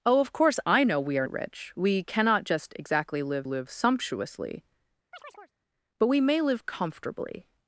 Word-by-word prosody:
"Oh, 245 +3 +6
of 275 -2 0
course, 315 -2 +4
I 275 +3 +6
know 210 - +2
we 140 0 -2
are 130 - +1
rich, - - -9
we 190 +1 +1
cannot 220 +2 +3
just 165 -6 -3
exactly 150 -1 -2
live 140 -1 -4
live 130 0 -6
sumptuously, 245 - -2 1.3
but 220 - +4
we 275 +3 +3
may 290 +4 +3
live 265 -6 -1
comfortably. 470 - -7
210 Hz, 155 wpm, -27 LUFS, -, 1.3 s, Oh